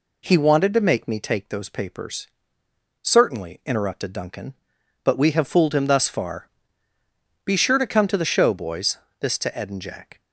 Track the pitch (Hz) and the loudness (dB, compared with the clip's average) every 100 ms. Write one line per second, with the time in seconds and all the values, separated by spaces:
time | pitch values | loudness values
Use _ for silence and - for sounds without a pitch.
0 | _ _ - 175 151 151 196 214 202 123 | _ _ 2 4 6 4 4 2 2 0
1 | - 110 - 107 _ 104 101 - 98 - | 0 -6 -2 -4 _ -10 -8 -8 -8 -8
2 | 95 - - _ _ _ _ _ _ _ | -12 -12 -14 _ _ _ _ _ _ _
3 | - 233 240 123 87 - - 113 101 - | 2 4 4 -2 -8 -10 -4 -2 -2 -4
4 | 92 98 90 - 120 - _ _ _ _ | -8 -8 -10 -10 -12 -14 _ _ _ _
5 | - 131 156 151 143 180 156 151 139 139 | 0 2 2 2 2 2 2 0 2 0
6 | - - 90 85 - _ _ _ _ _ | 0 -6 -8 -10 -14 _ _ _ _ _
7 | _ _ _ _ - 196 - 262 262 220 | _ _ _ _ -2 0 2 2 2 2
8 | 202 190 165 - 143 95 82 85 101 - | 2 0 0 2 2 2 -4 -4 -4 -6
9 | _ _ 131 - 127 - 101 98 95 - | _ _ -6 -4 -6 -6 -8 -8 -10 -14
10 | - - _ | -18 -20 _